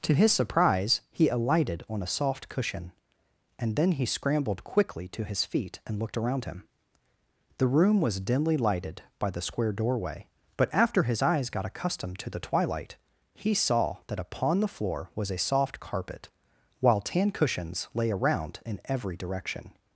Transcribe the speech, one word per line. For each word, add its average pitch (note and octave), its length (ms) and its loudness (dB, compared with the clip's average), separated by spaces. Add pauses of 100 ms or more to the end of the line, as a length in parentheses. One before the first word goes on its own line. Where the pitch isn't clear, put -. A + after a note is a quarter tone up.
To D3+ 120 4
his G#3 160 6
surprise A2+ 680 2 (100)
he D#3+ 180 4
alighted B2 580 0
on G#2+ 140 -2
a F2+ 60 -4
soft - 420 -4
cushion, F2 420 -4 (680)
and A2 160 0
then E3+ 180 4
he C3 120 0
scrambled C#3 580 0
quickly - 460 0
to - 140 -6
his G2+ 220 -2
feet G#2 400 -4
and G#2+ 140 -4
looked A2 180 -4
around B2 280 -2
him. E2+ 220 -10 (920)
The C3 80 4
room F#3 340 6
was G#2 180 2
dimly C#3+ 380 2
lighted F#2 460 0 (160)
by G#2 100 0
the F2 140 -4
square A2+ 280 0
doorway, G#2 540 -2 (320)
but - 160 2
after E3+ 300 4
his A#2 180 0
eyes C#3+ 300 2
got F#2+ 140 -4
accustomed - 540 -6
to - 100 -6
the G2 100 -6
twilight A2 580 -2 (360)
he G#3+ 200 -2
saw A#2 440 0 (100)
that G2+ 120 -4
upon C#3+ 400 -2
the G#3+ 80 0
floor F2 480 -4
was G2+ 160 -2
a F#2 60 -2
soft C#3 420 0
carpet, - 500 -6 (500)
while A2+ 220 6
tan F#3+ 300 0
cushions - 640 -2
lay A#2 180 0
around F#2+ 540 -2
in G#2+ 200 -6
every A2+ 300 -2
direction. F2+ 560 -6 (240)